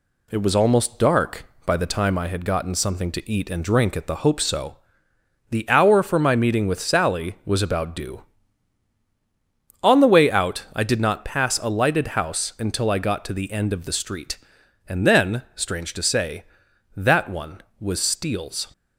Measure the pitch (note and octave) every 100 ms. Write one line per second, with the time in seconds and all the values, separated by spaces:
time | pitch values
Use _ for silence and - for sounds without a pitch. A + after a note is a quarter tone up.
0 | _ _ _ A2 G2+ G#2 A2+ A#2+ - -
1 | C#3 D#3+ D#2+ - - _ - F2 F2 -
2 | G2+ F#2 E2+ F2+ F2+ F#2 - F#2 G#2 F2+
3 | F2 - - G#2 - F2 E2 A#2+ G#2+ E2+
4 | - D#2+ D3+ D3+ - D#2 C#2 - _ _
5 | _ _ _ _ _ A2+ - C3 F#3+ G#3
6 | F#3 E3+ D3+ A#2+ A#2+ A2+ G2 F#2 - E3
7 | E3 F2+ E2+ - - G2 F#2+ E2+ D#2+ E2
8 | C2 B1 _ _ _ _ _ _ _ _
9 | _ _ _ _ _ _ _ _ G3 C#4
10 | C4+ F3+ C#3+ G2+ F2+ - - - A2 A#2
11 | A2 G2+ - C#3+ B2+ - A2+ G#2+ C3 D#3
12 | C3 - E2 E2 - - A2+ - A2+ G2
13 | G#2 G2+ - G2 G2 G#2+ G#2 F#2+ E2 -
14 | - F#2+ - - _ _ _ _ - F#2
15 | A#2+ G#3+ F#2+ A#2 - - - F2 E2+ -
16 | - B2 E2+ D#2+ - _ _ _ _ -
17 | G2 E3+ - F2 D2+ - _ _ G2+ F2+
18 | - - E3 F#2+ D2 - - _ _